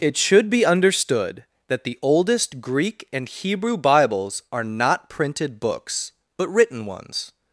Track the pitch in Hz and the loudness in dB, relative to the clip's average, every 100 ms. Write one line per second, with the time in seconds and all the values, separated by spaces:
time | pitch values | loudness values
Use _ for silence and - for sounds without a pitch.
0 | 151 135 - 202 214 240 175 180 190 - | 0 0 4 4 4 2 2 4 2 2
1 | - 123 90 98 _ _ _ 127 - 120 | -2 -2 -2 -8 _ _ _ -6 -6 -4
2 | 135 156 185 240 - 131 120 131 196 226 | 2 2 4 0 -2 -8 -4 -2 -2 -6
3 | - 135 127 - 190 202 226 220 139 147 | -10 -8 -8 -8 -4 -2 -2 0 4 6
4 | 131 101 98 - _ 123 113 110 123 180 | 6 2 -4 -8 _ -6 -6 0 0 0
5 | _ - 147 143 147 107 113 80 - - | _ -4 -4 -2 -8 -4 -4 -4 -8 -10
6 | - _ _ - 175 202 233 123 104 92 | -10 _ _ -6 -2 2 2 0 -10 -12
7 | - - - _ _ | -10 -12 -12 _ _